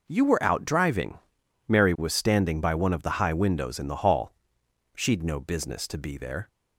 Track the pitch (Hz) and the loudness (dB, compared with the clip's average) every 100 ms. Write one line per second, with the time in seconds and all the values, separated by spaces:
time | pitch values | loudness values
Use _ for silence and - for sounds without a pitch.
0 | _ 180 277 233 95 87 - 160 180 101 | _ 0 2 4 2 0 0 2 2 0
1 | 57 - _ _ _ _ - 107 98 80 | -4 -10 _ _ _ _ 2 6 6 4
2 | 80 - 113 104 85 78 82 80 92 82 | -2 -2 2 2 2 0 0 0 0 0
3 | - - 92 80 101 82 65 62 69 71 | -4 -2 0 0 0 0 -4 -6 -8 0
4 | 101 71 55 _ _ _ _ _ _ - | 2 2 -2 _ _ _ _ _ _ -6
5 | - 101 80 71 69 85 69 57 - 76 | -2 -2 -2 -6 -6 -6 -6 -8 -8 -8
6 | 73 69 62 73 - _ _ | -10 -10 -8 -8 -10 _ _